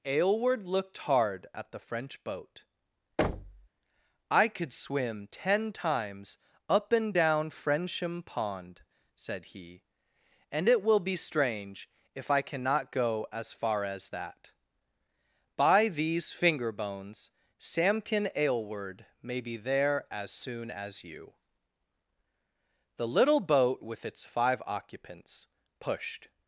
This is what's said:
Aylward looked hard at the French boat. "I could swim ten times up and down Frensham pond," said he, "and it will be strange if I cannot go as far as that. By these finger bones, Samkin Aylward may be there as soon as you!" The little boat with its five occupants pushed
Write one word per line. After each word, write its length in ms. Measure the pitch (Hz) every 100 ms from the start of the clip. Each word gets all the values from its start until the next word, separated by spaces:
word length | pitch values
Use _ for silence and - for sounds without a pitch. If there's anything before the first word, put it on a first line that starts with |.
Aylward 580 | 139 143 180 220 247 247
looked 340 | 185 185 190 -
hard 460 | - 131 107 95 -
at 180 | - -
the 80 | 107
French 440 | - 117 135 -
boat. 420 | 117 95 - - _ _ _ _ _ - - - - - - _ _ _ _ _ _
"I 180 | 156 220
could 260 | - 156
swim 540 | - - 139 123 107 101
ten 460 | - 180 208 220
times 640 | - 175 135 107 98 101 - _ _ -
up 240 | 202 -
and 220 | 233 220
down 380 | 175 160 156 156
Frensham 760 | - - 147 180 - 175 175
pond," 580 | - - 107 95 90 87 _ _ _
said 320 | - - 98 85
he, 380 | 98 87 87 _ _ _ _ _ _ _
"and 180 | 147 190
it 140 | 240
will 160 | 202 214
be 160 | 180
strange 720 | 185 - 160 131 107 98 98 - _ _
if 140 | 135 127
I 140 | 139
cannot 500 | - 131 127 143 131
go 340 | 127 120 110 107
as 220 | 113 113
far 320 | - 113 107
as 240 | 101 98 -
that. 440 | 92 87 - - _ _ _ _ _ _ _ _ _ _
By 320 | - 147 196 220
these 460 | 151 160 165 -
finger 400 | - 175 151 117
bones, 580 | 107 104 98 98 107 - _ _ _
Samkin 720 | - - 180 220 - 214 208
Aylward 720 | - 147 123 104 104 98 95 - _
may 180 | 120 127
be 160 | 117 117
there 520 | 113 135 143 143 -
as 220 | 107 101
soon 380 | - - 117 117
as 340 | 87 104 -
you!" 300 | 90 76 80 _ _ _ _ _ _ _ _ _ _ _ _ _ _ _ _ -
The 100 | 117
little 340 | 151 277 302
boat 400 | 165 143 127 131
with 240 | 110 113
its 200 | 113 -
five 360 | - - 123 127 -
occupants 800 | 101 - - - 87 - - - _ _ _
pushed 500 | - - - - - _